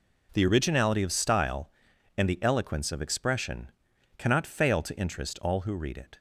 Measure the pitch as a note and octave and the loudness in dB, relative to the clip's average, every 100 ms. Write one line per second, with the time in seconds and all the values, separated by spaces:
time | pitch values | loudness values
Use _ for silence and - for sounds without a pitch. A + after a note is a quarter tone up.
0 | _ _ _ - F#2 A#2 - D3 G#2+ G#2+ | _ _ _ 2 4 4 4 2 2 2
1 | F#2 - - G#2+ C2+ C2+ C#2+ _ _ _ | 0 -2 2 2 2 -4 -10 _ _ _
2 | _ - F#2+ F2+ A#2 C3 - D2+ D2 D2 | _ 0 0 2 0 0 -2 -6 -4 -6
3 | D2 - B2 B2+ - B1 A1+ _ _ _ | -6 -4 -2 -2 -4 -8 -12 _ _ _
4 | _ - - B2+ - - D3+ F2+ - - | _ -4 2 2 0 0 2 2 0 -4
5 | F2+ - C2+ - F2 F#2+ F#2+ G2 D2 B1 | -4 -4 -8 -4 -2 -2 -4 -6 -6 -8
6 | C2+ - | -14 -20